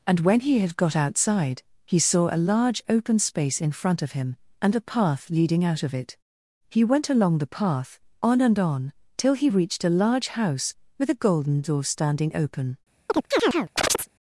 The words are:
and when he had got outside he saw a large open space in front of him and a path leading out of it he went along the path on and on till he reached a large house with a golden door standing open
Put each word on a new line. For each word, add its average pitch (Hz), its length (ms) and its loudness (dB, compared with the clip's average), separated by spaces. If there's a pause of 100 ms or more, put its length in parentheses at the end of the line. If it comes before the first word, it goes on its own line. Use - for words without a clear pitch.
and 180 140 4
when 196 200 4
he 269 180 2
had 180 180 -2
got 165 180 0
outside 147 680 0 (220)
he 180 140 2
saw 175 300 2
a 165 140 0
large 220 460 0
open 220 300 2
space 147 420 -2
in 151 100 0
front 180 300 -2
of 143 120 -6
him 131 240 -6 (240)
and 202 140 2
a 226 60 -2
path 175 480 -2
leading 165 340 2
out 165 200 -2
of 139 100 -4
it 127 240 -8 (520)
he 226 140 2
went 277 260 0
along 190 300 2
the 147 80 -2
path 147 520 -4 (240)
on 247 180 2
and 226 160 4
on 143 360 -2 (240)
till 269 160 2
he 277 160 0
reached 190 360 0
a 175 60 2
large 185 380 2
house 170 460 -4 (240)
with 277 120 -2
a 285 120 -2
golden 143 400 2
door 143 220 -2
standing 156 520 -2
open 135 440 -4 (1500)